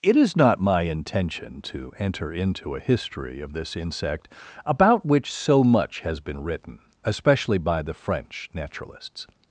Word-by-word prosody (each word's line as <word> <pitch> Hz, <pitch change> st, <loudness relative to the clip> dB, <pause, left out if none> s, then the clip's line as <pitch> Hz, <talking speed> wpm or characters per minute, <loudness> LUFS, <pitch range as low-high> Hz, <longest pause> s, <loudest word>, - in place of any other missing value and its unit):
It 390 Hz, -, +5 dB
is 270 Hz, -, +5 dB
not 125 Hz, -, +6 dB
my 95 Hz, -2 st, +3 dB
intention 85 Hz, +1 st, -4 dB
to 65 Hz, -1 st, -10 dB
enter 95 Hz, -6 st, -4 dB
into 95 Hz, +2 st, -3 dB
a -, -, -6 dB
history 65 Hz, -1 st, -3 dB
of 75 Hz, 0 st, -11 dB
this 80 Hz, 0 st, -7 dB
insect 85 Hz, -2 st, -5 dB, 0.4 s
about 190 Hz, -, +5 dB
which 145 Hz, -1 st, +2 dB
so 140 Hz, -3 st, +4 dB
much 120 Hz, -2 st, +3 dB
has 80 Hz, -2 st, -5 dB
been 75 Hz, -2 st, -10 dB
written, 85 Hz, -, -8 dB, 0.2 s
especially 110 Hz, -2 st, +2 dB
by 85 Hz, -1 st, -1 dB
the 80 Hz, +2 st, -7 dB
French -, -, -6 dB
naturalists. -, -, -11 dB
90 Hz, 160 wpm, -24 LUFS, 80-130 Hz, 0.4 s, not